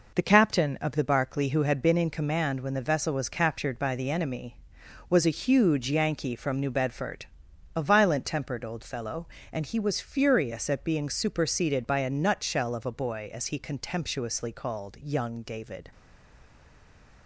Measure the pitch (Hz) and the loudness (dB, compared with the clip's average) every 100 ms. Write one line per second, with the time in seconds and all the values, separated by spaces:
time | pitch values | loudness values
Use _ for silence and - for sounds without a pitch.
0 | - - - 208 214 - 147 139 151 151 | 0 -2 6 6 8 4 0 0 -2 0
1 | 147 139 131 147 139 151 143 143 165 170 | 2 2 2 0 0 2 2 4 4 4
2 | 165 - 147 165 151 135 135 135 123 156 | 2 -2 -2 0 -2 -2 -4 -4 0 0
3 | - 135 127 - 165 - 147 120 139 127 | 0 -2 -4 0 0 2 -4 -2 -2 -2
4 | 131 165 151 123 123 - - - - - | -2 -2 -2 -4 -10 -14 -20 -20 -20 -20
5 | - 175 170 151 - 262 196 143 123 151 | 2 4 4 0 4 6 6 2 0 0
6 | 156 151 135 120 147 135 139 127 131 - | 0 -2 -4 -4 -4 -2 0 0 -2 -2
7 | 120 - - - - - - 165 147 208 | -8 -8 -16 -20 -20 -20 -6 -4 4 6
8 | 202 139 - 151 135 120 113 113 - 123 | 6 2 -2 -6 -4 -6 -6 -10 -8 -8
9 | 110 151 170 - - 160 147 220 208 - | -6 -8 -10 -18 -8 -6 -2 0 0 -2
10 | - - 277 240 127 117 - 139 - 156 | -4 2 4 4 2 -4 -2 -2 0 -2
11 | 143 - 208 - 156 - 165 135 120 139 | -2 -2 -2 0 -2 0 0 0 0 -2
12 | 131 139 180 196 - 151 120 120 123 113 | 0 0 0 0 -2 -2 -2 -2 -4 -4
13 | 127 110 107 120 - 147 - 143 - 175 | -4 -4 -8 -8 -6 -6 -6 -8 -4 -4
14 | - - 117 - 117 - 123 107 98 120 | -2 -4 -4 -4 -6 -6 -6 -6 -8 -12
15 | 147 139 117 117 113 110 113 101 - - | -4 -2 -2 -6 -8 -10 -8 -12 -14 -20
16 | - - - - - - - - - - | -20 -20 -20 -20 -20 -20 -20 -20 -20 -20
17 | - - | -20 -20